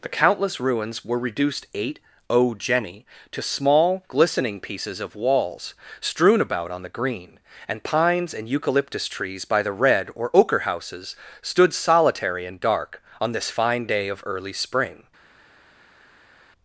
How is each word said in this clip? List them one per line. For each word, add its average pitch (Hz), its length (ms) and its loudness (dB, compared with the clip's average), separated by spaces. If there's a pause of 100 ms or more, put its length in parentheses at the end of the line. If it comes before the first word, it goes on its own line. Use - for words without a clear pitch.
The - 80 -8
countless 175 500 2
ruins 113 460 -2
were 120 140 0
reduced 127 560 -2
eight 117 240 -4 (280)
o 120 280 4
JENNY 104 500 -2 (260)
to - 100 -8
small, 160 680 2
glistening 127 520 2
pieces 98 400 -8
of 98 160 -8
walls, 110 600 0 (240)
strewn 196 420 4
about 90 300 -4
on 90 100 -8
the 90 80 -12
green, 113 500 -6 (280)
and 107 160 -8
pines 175 500 0
and 110 160 -8
eucalyptus 135 580 0
trees 95 380 -8
by 107 160 2
the 101 120 -2
red 104 420 4
or 117 180 -4
ochre 180 280 6
houses 90 560 -8 (240)
stood 175 340 2
solitary 113 720 2
and 92 160 -12
dark 92 420 -2 (180)
on 117 120 0
this 107 160 -4
fine 120 380 0
day 104 220 0
of 98 180 -8
early 98 260 -6
spring. - 540 -4 (1600)